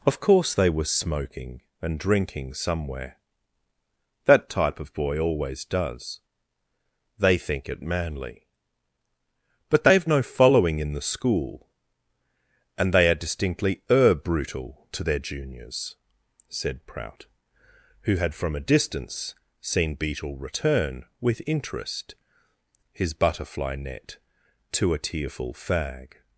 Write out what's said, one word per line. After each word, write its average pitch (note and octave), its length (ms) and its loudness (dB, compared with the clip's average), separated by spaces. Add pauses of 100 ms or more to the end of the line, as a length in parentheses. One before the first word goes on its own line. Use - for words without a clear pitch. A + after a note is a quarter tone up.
Of - 140 2
course F#3 360 4
they F#2 140 4
were D#2 300 -2
smoking C2+ 640 -6 (200)
and E2 180 -4
drinking F2+ 560 -2
somewhere. C#2 640 -6 (1080)
That C3+ 240 8
type D#2 300 0
of D2+ 140 -10
boy D2 260 -2
always D2 440 -2
does. C#2+ 580 -6 (1000)
They F#2+ 180 6
think C#2+ 320 -4
it - 140 -8
manly." D#2 640 -4 (1200)
"But D3+ 140 4
they've F#3 240 6
no D3 160 4
following A2+ 560 6
in D2 140 -4
the D2 100 -6
school, E2+ 640 -2 (1080)
and F#2 160 2
they F2+ 160 8
are E2+ 160 0
distinctly F#2+ 680 -2
er B2 240 6
brutal C#2 760 -4
to - 100 -8
their D#2 160 0
juniors," C2 760 -10 (520)
said - 380 -8
Prout, - 400 -14 (760)
who G2+ 140 2
had E2+ 180 -2
from D#2+ 200 -4
a C#2 120 -6
distance - 680 -2 (260)
seen D#2+ 340 0
Beetle C#2+ 420 -6
return, C#2 720 -2 (120)
with A#2+ 260 -2
interest, - 680 -6 (800)
his E2 200 -2
butterfly D2 640 -2
net C2+ 420 -12 (560)
to F2+ 200 0
a D#2 60 -2
tearful C2 540 -6
fag. C2+ 680 -6 (180)